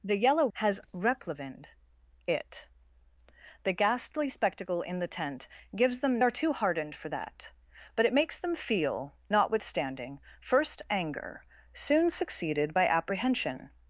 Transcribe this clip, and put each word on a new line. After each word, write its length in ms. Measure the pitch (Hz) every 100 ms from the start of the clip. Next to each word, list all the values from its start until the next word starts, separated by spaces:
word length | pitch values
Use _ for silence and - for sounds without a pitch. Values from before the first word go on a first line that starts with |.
The 140 | 190 202
yellow 300 | 240 311 269
has 260 | - 214 190 -
replevined 720 | 180 208 254 - 143 135 123 - _ _ _ _ _
it! 440 | - 156 - - - _ _ _ _ _ - - - -
The 80 | 196
ghastly 560 | 180 208 247 - 311 285
spectacle 540 | - 202 - 190 175
in 180 | - 180
the 80 | 175
tent 400 | - 147 131 - - -
gives 240 | 196 247 247
them 220 | 277 240
are 100 | 247
too 220 | - 320
hardened 420 | 277 202 165 151
for 140 | - 156
that. 420 | 143 85 - - - _ - - -
But 100 | 226
it 80 |
makes 240 | 254 311 -
them 160 | 349
feel, 600 | 339 - 214 147 98 185 - _
notwithstanding; 920 | 208 - 220 - 175 135 131 127 139 - -
first 420 | - 262 302 - -
anger, 540 | 202 160 143 - - - - -
soon 380 | - - 302 339
succeeded 640 | - 349 - 160 151 151
by 140 | 170 185
apprehension. 840 | 165 - 190 247 247 151 131 - -